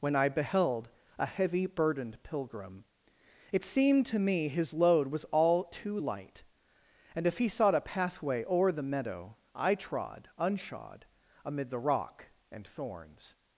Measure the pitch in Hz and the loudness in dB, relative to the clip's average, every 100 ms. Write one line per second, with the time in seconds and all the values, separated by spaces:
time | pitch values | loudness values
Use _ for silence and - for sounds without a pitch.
0 | 143 143 139 143 143 190 165 117 120 _ | 2 2 2 2 0 2 2 0 -6 _
1 | _ - - - 185 180 185 180 156 139 | _ -6 -4 0 0 0 -2 0 0 0
2 | 117 113 - 151 127 110 95 95 - _ | -6 -10 -8 -6 -6 -10 -12 -14 -20 _
3 | _ _ _ _ - 190 - 269 277 277 | _ _ _ _ -4 -4 0 2 6 6
4 | 247 220 196 185 151 151 160 156 170 165 | 4 0 2 2 0 0 -2 4 6 6
5 | 139 151 - 156 165 175 180 - 208 208 | 4 -4 0 2 4 4 0 -10 -6 -4
6 | 143 101 95 - - _ _ _ _ _ | -4 -6 -10 -20 -20 _ _ _ _ _
7 | _ - 170 - 233 - 208 160 - 190 | _ -2 -2 0 -2 4 4 4 0 -4
8 | 180 - 143 123 113 180 190 151 139 139 | -4 -4 -2 -2 0 2 2 2 -2 -2
9 | 113 90 92 - _ - 156 202 - 135 | -4 -8 -10 -18 _ -2 0 0 -2 -6
10 | 104 107 - - 175 202 - 117 107 - | -6 -12 -18 -4 -2 -2 -6 -12 -14 -18
11 | - _ _ _ 139 143 127 123 135 131 | -20 _ _ _ -8 -6 -4 -2 0 0
12 | 78 - - _ _ 107 98 - 131 90 | -2 -12 -20 _ _ -16 -14 -10 -8 -8
13 | 78 76 - _ _ | -14 -20 -20 _ _